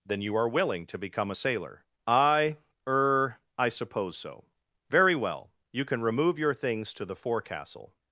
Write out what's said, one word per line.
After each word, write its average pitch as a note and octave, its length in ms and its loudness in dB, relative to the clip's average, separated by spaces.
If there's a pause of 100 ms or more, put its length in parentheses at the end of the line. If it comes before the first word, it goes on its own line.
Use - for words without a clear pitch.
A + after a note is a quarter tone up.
"Then G2+ 160 -2
you G#2 140 -2
are A2+ 140 2
willing A#2 380 0
to - 100 -10
become G2+ 340 -4
a G2 40 -4
sailor?" F#2+ 520 -4 (200)
"I D3+ 520 4 (300)
er C3+ 500 2 (200)
I B2 120 2
suppose G#2 460 -4
so." C2 300 -14 (440)
"Very F#3 260 6
well, F#2 340 -4 (220)
you C3 120 -4
can B2 180 -2
remove C#3+ 360 2
your D3+ 160 0
things A2 400 -4
to G#2 120 -8
the F2+ 100 -8
forecastle. E2+ 800 -6 (180)